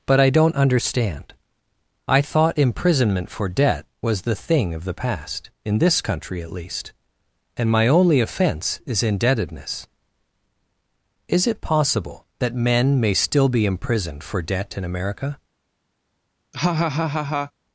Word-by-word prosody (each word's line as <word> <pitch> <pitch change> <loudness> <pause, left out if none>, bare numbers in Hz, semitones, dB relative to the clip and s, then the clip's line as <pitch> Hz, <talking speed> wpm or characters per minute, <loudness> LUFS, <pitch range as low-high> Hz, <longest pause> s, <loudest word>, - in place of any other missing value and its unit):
"But 135 0 +4
I 135 -1 +7
don't 160 +3 +4
understand. 125 - 0 0.7
I 135 +1 +5
thought 155 +2 +1
imprisonment 125 - +2
for 100 - -4
debt 140 +11 +1 0.2
was 110 -5 -1
the 115 -2 -1
thing 115 - 0
of 80 0 -8
the 95 -1 -4
past, - - -5
in 105 0 0
this 175 +7 +4
country 90 -2 -5
at 85 -1 -11
least, 90 0 -8 0.6
and 115 -2 0
my 110 0 +4
only 165 0 +5
offense 165 - -1
is 120 -8 0
indebtedness. 105 -6 -1 1.4
Is 180 +4 +2
it 225 -3 -1
possible 140 - 0
that 120 -1 -1
men 120 +3 +2
may 110 -4 +2
still 135 +7 +3
be 120 -4 +2
imprisoned 95 - -3
for 95 +4 -4
debt 95 +4 -5
in 95 - -4
America?" 100 +11 -5
120 Hz, 130 wpm, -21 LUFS, 95-140 Hz, 1.4 s, I